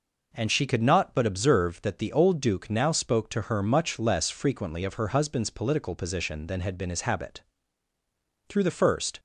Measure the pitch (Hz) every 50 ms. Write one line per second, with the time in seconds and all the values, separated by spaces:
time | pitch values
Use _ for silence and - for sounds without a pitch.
0 | _ _ _ _ _ _ _ - 113 107 - - 143 135 - 113 113 127 160 190
1 | - - _ 135 123 107 92 92 110 147 139 95 87 87 87 - - 107 95 -
2 | 113 98 117 139 170 190 185 151 - 120 95 85 - - 104 110 131 160 160 -
3 | - - 123 113 107 - - 117 104 - 113 101 98 107 123 156 170 - - -
4 | 113 113 98 85 - - - - - 143 120 - 107 82 78 85 95 95 - -
5 | 110 101 - 143 151 147 - 127 107 - _ - 107 120 156 147 - - 87 -
6 | 98 85 92 87 - - 76 78 78 85 95 92 90 101 92 90 98 90 87 -
7 | - 123 107 82 - - _ - _ _ _ _ _ _ _ _ _ _ _ _
8 | _ _ _ _ _ _ _ _ _ _ - 202 196 175 - - 190 139 87 -
9 | - - - -